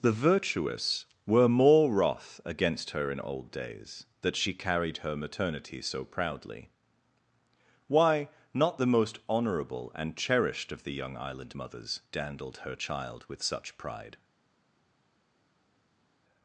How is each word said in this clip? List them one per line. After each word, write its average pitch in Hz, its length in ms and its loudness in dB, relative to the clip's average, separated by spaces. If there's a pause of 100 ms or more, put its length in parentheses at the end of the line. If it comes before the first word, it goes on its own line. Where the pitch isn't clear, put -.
The 120 100 6
virtuous 107 920 0 (220)
were 120 200 6
more 139 440 8
wroth 85 520 0
against 82 460 0
her 73 220 -2
in 69 80 -6
old 65 320 -8
days 57 560 -12 (140)
that 90 140 0
she - 160 -2
carried 85 460 -2
her 76 180 -4
maternity 73 640 -6
so 65 240 -8
proudly. 69 680 -8 (1160)
Why, 151 400 4 (240)
not 131 240 2
the 127 100 2
most 113 320 4 (100)
honourable 78 680 -2
and 80 180 -6
cherished - 560 0
of 76 140 -12
the 73 80 -6
young 67 240 -8
Island 65 400 -10
mothers 62 480 -10 (100)
dandled 69 460 -8
her 65 180 -10
child 62 500 -8
with - 160 -10
such - 360 -6
pride. - 400 -10 (2250)